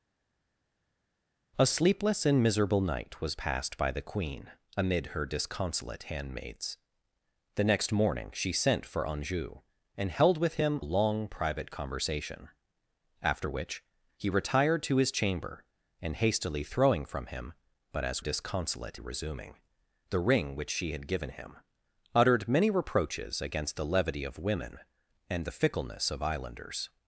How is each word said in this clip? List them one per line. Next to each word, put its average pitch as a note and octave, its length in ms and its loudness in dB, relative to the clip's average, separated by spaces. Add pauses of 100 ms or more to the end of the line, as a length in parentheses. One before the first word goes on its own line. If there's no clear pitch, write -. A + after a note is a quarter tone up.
(1600)
A C3 100 6
sleepless G3+ 600 2
and C#3 160 6
miserable G#2 380 4
night D2 400 -2
was D2+ 160 -4
passed - 400 -4
by C2+ 160 0
the C#2+ 80 -4
queen E2+ 500 -6 (260)
amid F#2 300 2
her D2+ 180 -2
disconsolate D2 800 -4
handmaids: C2 760 -8 (760)
the G#2 80 2
next G#2 300 4
morning D2 400 2
she - 180 -4
sent A2+ 340 2
for - 220 -2
Anjou, D2 540 -4 (360)
and G2 140 -2
held E3 260 6
with D#3+ 180 -2
him D3+ 260 0
long G#2+ 460 0
private D2+ 460 -4
conversation; D2 760 -6 (760)
after D2+ 260 0
which - 340 -6 (320)
he G2+ 140 -2
retired C#3 540 2
to C3+ 140 2
his C3 120 4
chamber, - 560 -2 (340)
and D#2 180 -4
hastily F2+ 440 2
throwing A2 420 2
from B1+ 220 -6
him, B1 280 -8 (380)
but C#2 120 0
as B1+ 160 -2
disconsolate D2 800 -4
resuming, B1 580 -8 (540)
the F2+ 120 2
ring F2 340 2
which D2 140 -6
she D#2+ 240 -4
had C#2+ 120 -8
given D#2 260 -2
him, - 260 -14 (580)
uttered A#2+ 320 6
many E3+ 220 4
reproaches - 720 -2
against D2+ 340 -4
the D#2 100 -2
levity D#2+ 380 0
of C2+ 160 -8
women F2 380 -2 (520)
and E2+ 140 0
the - 80 -4
fickleness - 600 -2
of C2 100 -6
islanders. C2+ 720 -6 (160)